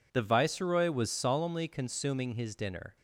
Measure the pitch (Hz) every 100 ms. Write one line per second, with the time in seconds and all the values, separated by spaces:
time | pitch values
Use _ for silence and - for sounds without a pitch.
0 | _ 131 104 117 156 - 180 175 175 135
1 | 110 - 127 139 170 165 165 - 127 -
2 | 143 135 127 113 113 101 101 87 95 _